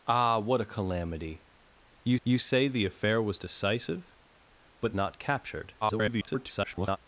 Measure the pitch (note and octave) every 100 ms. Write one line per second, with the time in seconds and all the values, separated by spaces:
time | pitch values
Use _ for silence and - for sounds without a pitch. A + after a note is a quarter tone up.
0 | - A#2+ A#2+ A2+ G#2+ B2 G#2+ A2 F#2 F2+
1 | E2+ E2 D#2+ D#2 - - _ - - -
2 | B2 B2 B2 B2 - B2+ C#3 B2+ F#2+ -
3 | G#2 A2+ G#2+ F#2+ F#2 - G2+ A2+ - F3
4 | - - - _ _ - - _ A2+ G2
5 | G2 - - C#3 - D#2 - - G#2+ G#2+
6 | G#2+ A2+ - C3+ - - G2+ - G2 G2